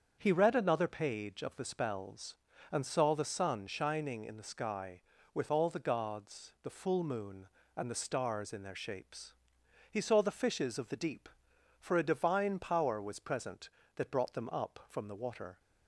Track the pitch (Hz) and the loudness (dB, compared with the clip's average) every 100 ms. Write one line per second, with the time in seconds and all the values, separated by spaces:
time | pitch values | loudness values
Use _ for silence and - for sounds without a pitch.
0 | _ _ 208 170 214 254 185 160 175 - | _ _ 4 8 8 6 4 4 2 0
1 | 156 107 104 95 - - 123 - 120 98 | -2 0 -6 -6 -8 -6 -10 -2 -2 -2
2 | 95 107 - - _ - - 151 131 - | -6 -12 -14 -14 _ -20 -4 -4 0 4
3 | 151 151 147 - 175 113 98 - 147 156 | 4 4 0 0 0 0 -6 -4 -2 -2
4 | 147 113 110 110 104 - 117 98 95 90 | -4 -6 -8 -10 -12 -6 -4 -4 -8 -12
5 | _ _ _ 151 139 151 165 160 143 117 | _ _ _ -4 0 2 2 0 0 0
6 | 110 107 104 - - _ - - 190 185 | 0 -6 -10 -18 -18 _ -14 -6 0 0
7 | 165 120 101 98 95 _ _ - 120 117 | 0 -4 -6 -12 -18 _ _ -6 -4 -4
8 | - 139 127 107 104 104 98 95 - 95 | -2 -2 0 -2 -4 -8 -10 -10 -8 -10
9 | - - - _ _ _ _ _ - 214 | -12 -18 -18 _ _ _ _ _ -6 -4
10 | - 214 202 - 247 - 135 113 120 143 | 6 6 6 0 0 0 -2 -2 -6 -2
11 | 165 113 - _ _ _ _ _ - 175 | -2 -4 -16 _ _ _ _ _ 2 2
12 | 156 151 170 196 202 190 - 170 143 107 | 4 2 4 4 2 -2 0 2 2 0
13 | 101 101 - 135 104 87 - _ _ - | -4 -8 -4 -4 -4 -12 -16 _ _ -6
14 | 127 135 123 - 113 156 110 - - - | 0 2 2 -2 -4 -4 -4 -8 -8 -8
15 | 104 101 123 - 90 90 _ _ | -6 -6 -6 -6 -12 -12 _ _